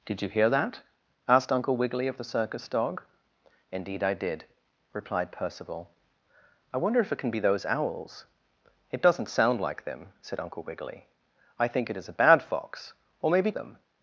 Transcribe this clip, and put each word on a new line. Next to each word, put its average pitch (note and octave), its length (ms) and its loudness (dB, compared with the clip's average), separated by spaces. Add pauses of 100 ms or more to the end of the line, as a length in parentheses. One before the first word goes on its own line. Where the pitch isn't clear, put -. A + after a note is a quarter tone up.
"Did G2+ 180 -4
you G2 80 -2
hear A2 200 4
that?" C3+ 320 -2 (460)
asked B2+ 240 6
Uncle B2+ 260 2
Wiggily B2+ 300 -2
of C3 100 -4
the B2 60 -8
circus A2+ 440 -4
dog. B2+ 360 -2 (680)
"Indeed F#2+ 320 -4
I G2 120 2
did," F2+ 300 -4 (480)
replied F#2 380 -4
Percival. E2+ 580 -8 (840)
"I C3 40 -2
wonder G#3+ 220 2
if G#3 120 0
it C#3 80 -2
can C3 100 -2
be A2 100 -2
those G2 260 2
owls?" G#2+ 600 -4 (680)
"It - 100 -4
doesn't D#3+ 280 4
sound A#2 320 4
like D2+ 240 -4
them," D2+ 360 -10
said - 180 -6
Uncle E2+ 240 -8
Wiggily. D#2+ 420 -10 (540)
"I A#2+ 80 2
think A#2+ 220 -2
it G#2 80 -4
is F2+ 120 -10
a F2+ 40 -14
bad D3 280 8
fox, - 520 -8 (280)
or D#3 80 0
maybe F#3 240 2
them." - 240 -10 (240)